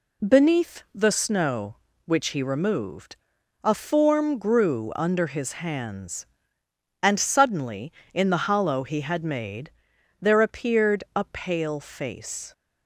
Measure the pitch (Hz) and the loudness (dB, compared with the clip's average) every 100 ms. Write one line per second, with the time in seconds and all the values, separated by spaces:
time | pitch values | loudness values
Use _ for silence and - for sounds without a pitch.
0 | _ _ 202 269 294 339 330 - _ 208 | _ _ 4 6 8 4 0 -8 _ 0
1 | 214 - - 202 151 120 104 - _ _ | 0 2 -2 0 0 -2 -8 -12 _ _
2 | - 160 - 143 131 135 196 175 98 76 | -2 0 0 -4 -4 -2 -2 -2 -6 -12
3 | - - _ _ _ _ 208 208 - 302 | -18 -20 _ _ _ _ -2 -2 0 4
4 | - 202 202 202 196 233 190 120 110 - | 4 4 0 -2 0 2 2 0 -4 -4
5 | 165 180 165 151 135 - 170 143 117 98 | -2 0 -2 -4 -8 -8 -8 -6 -6 -10
6 | 90 - - _ _ _ _ _ _ _ | -10 -12 -14 _ _ _ _ _ _ _
7 | 196 202 - - 269 185 123 101 131 - | 2 2 0 4 4 2 -6 -8 -10 -16
8 | _ 170 190 170 - 208 180 131 131 151 | _ 0 2 2 0 0 2 -2 -2 -6
9 | 139 170 160 135 107 104 151 _ _ _ | -4 -4 -4 -6 -6 -10 -14 _ _ _
10 | _ _ 208 214 220 - 240 226 214 208 | _ _ 2 4 4 0 0 2 2 0
11 | - 202 202 - - 170 156 147 - - | -2 -6 -4 -8 -4 -2 -2 -6 -10 -10
12 | 135 101 - - - _ _ _ | -8 -8 -12 -14 -14 _ _ _